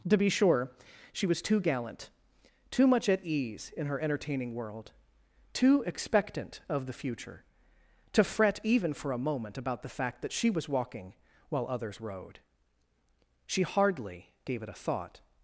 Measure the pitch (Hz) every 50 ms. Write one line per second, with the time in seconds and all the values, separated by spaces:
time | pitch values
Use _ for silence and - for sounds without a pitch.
0 | _ 175 208 185 202 202 - - 208 185 151 123 127 131 - - - - - -
1 | - - - - - 175 170 - - - 214 214 180 170 135 123 120 113 95 -
2 | - - _ _ _ _ _ _ _ _ _ _ _ _ - - 262 262 254 233
3 | - 208 190 185 185 170 156 147 131 113 104 - - - - - 151 143 143 131
4 | 151 151 147 143 - 147 143 131 127 120 117 117 117 107 104 110 110 - _ _
5 | _ _ _ _ _ _ _ _ - _ _ - 247 262 277 285 - 180 - -
6 | - - - 202 196 - - 143 104 - - - - - 160 139 131 127 123 -
7 | - 131 117 - - 104 92 - _ _ _ _ _ _ _ _ _ _ _ _
8 | _ _ - 220 196 - - - 220 208 202 - - 214 233 247 185 160 143 -
9 | - 143 127 120 127 151 151 127 110 104 101 135 120 131 123 - - 131 - -
10 | 131 123 - - - 135 - - - 233 202 170 - - 139 127 120 - - 110
11 | 92 92 - _ _ _ _ _ _ _ 160 135 120 120 127 117 120 107 98 -
12 | 113 107 98 92 90 87 90 - _ _ _ _ _ _ _ _ _ _ _ _
13 | _ _ _ _ _ _ _ _ _ - - 190 180 - - 202 202 202 185 147
14 | 110 98 90 87 - _ _ _ _ - 127 110 110 104 95 - - - 139 98
15 | 87 90 - - _ _ _ _